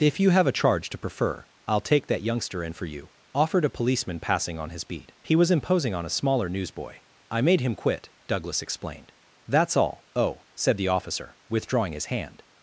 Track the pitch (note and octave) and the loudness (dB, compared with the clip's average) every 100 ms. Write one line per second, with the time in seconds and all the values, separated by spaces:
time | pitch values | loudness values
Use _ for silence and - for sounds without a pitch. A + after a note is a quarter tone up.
0 | D3+ - G3 F3+ D#3+ - C3+ F2+ - - | 2 4 4 6 4 4 2 2 -2 -8
1 | F#2+ - G2+ - - _ - G#2+ - D3 | -8 0 -2 -2 -10 _ 0 0 2 0
2 | - G#2 G#2 A#2 - F2+ E2 D#2+ E2+ D2 | 2 -2 0 -2 -4 -4 -4 -4 -8 -8
3 | - _ _ C3+ D#3 F#3 D3 - A#2+ C3 | -12 _ _ -2 2 2 0 0 0 0
4 | - E2 - F#2 - D#2+ D#2+ E2 - E2+ | -2 -6 0 0 0 -6 -6 -8 -10 -10
5 | - _ - D#3+ E3+ E3+ - F#3 C3+ F2+ | -12 _ 0 2 4 2 2 0 0 -2
6 | E2+ - C#3 C3 F2+ F#2+ F#2 - B1+ - | -4 -2 0 2 0 -2 -4 -6 -12 -14
7 | _ _ _ A2+ C#3+ F3+ B2+ G#2 C3+ E2+ | _ _ _ 0 2 2 2 0 -2 -2
8 | - _ - G2 E2+ - - - F2 C#2+ | -8 _ -4 -4 -2 -6 -8 -8 -8 -10
9 | - _ _ _ - C3+ E3 D3+ E2+ - | -18 _ _ _ 0 2 4 2 2 -2
10 | _ A#2+ G2+ - _ - - G2 F#2 F#2 | _ -2 -2 -2 _ -2 0 0 0 0
11 | E2+ - B1 - _ A2 - B2+ F#2+ D2+ | -2 -8 -10 -18 _ -4 0 0 0 -4
12 | - A#2+ E2 - _ _ | -6 -6 -6 -14 _ _